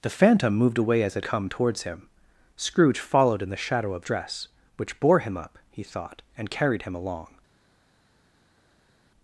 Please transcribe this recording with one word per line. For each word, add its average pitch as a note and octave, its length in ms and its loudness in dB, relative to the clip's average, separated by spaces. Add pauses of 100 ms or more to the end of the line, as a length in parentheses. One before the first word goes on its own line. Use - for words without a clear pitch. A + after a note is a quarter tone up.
The A#2+ 80 -4
Phantom F#3+ 460 4
moved A#2+ 240 2
away A2+ 240 2
as G2 120 -2
it G2+ 100 -4
come G2+ 240 -4
towards A#2+ 360 -2
him. F2+ 260 -12 (480)
Scrooge - 420 2
followed B2 420 2
in F#2+ 80 -6
the G2 60 -6
shadow A2 380 -4
of F2+ 140 -10
dress, - 460 -6 (300)
which - 240 -8
bore E3 180 6
him G2 180 -4
up, - 220 -14 (120)
he G#2 120 -14
thought, - 400 -12 (140)
and A2 120 -8
carried B2+ 340 -2
him F#2 120 -8
along. F2 420 -8 (1900)